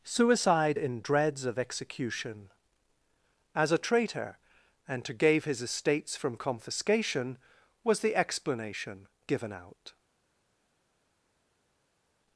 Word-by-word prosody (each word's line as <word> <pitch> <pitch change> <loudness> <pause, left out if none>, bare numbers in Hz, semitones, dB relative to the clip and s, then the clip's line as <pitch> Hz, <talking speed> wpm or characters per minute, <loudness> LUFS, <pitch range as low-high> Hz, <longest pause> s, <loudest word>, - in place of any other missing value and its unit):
Suicide 195 -11 +4
in 125 -5 -3
dreads 145 -1 +1
of 125 0 -3
execution 115 -4 -6 1.1
as 155 +1 +3
a 165 - +6
traitor, 235 +3 0 0.5
and - - -5
to - - -6
gave 155 -2 +5
his 140 -5 -2
estates 145 +5 -1
from 120 -5 -4
confiscation, 130 - -1 0.5
was 220 -4 +3
the 220 0 +1
explanation 110 - -3 0.2
given - - -2
out. - - -16
145 Hz, 95 wpm, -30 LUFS, 120-180 Hz, 1.1 s, a